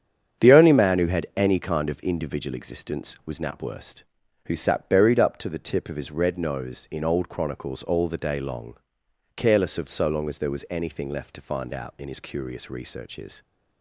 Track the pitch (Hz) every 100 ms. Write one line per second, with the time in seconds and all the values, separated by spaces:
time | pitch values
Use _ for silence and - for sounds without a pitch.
0 | _ _ _ _ 120 143 165 135 98 92
1 | 87 90 - - 98 92 - 80 76 71
2 | - 85 76 73 71 64 - 62 - 73
3 | - - - 78 76 60 64 52 - -
4 | _ _ _ _ - 85 - - _ 98
5 | 110 120 107 - 95 78 - 95 - 73
6 | 71 76 87 87 80 69 64 62 - 78
7 | 80 87 90 - 78 69 71 65 - 85
8 | 85 80 78 71 67 60 57 - _ _
9 | _ _ _ - 117 107 90 - 73 -
10 | 80 76 76 73 73 71 - 85 82 -
11 | 69 71 - - - 69 64 65 60 -
12 | 69 65 - 71 64 62 - 64 60 64
13 | 58 - 50 - _ _ _ _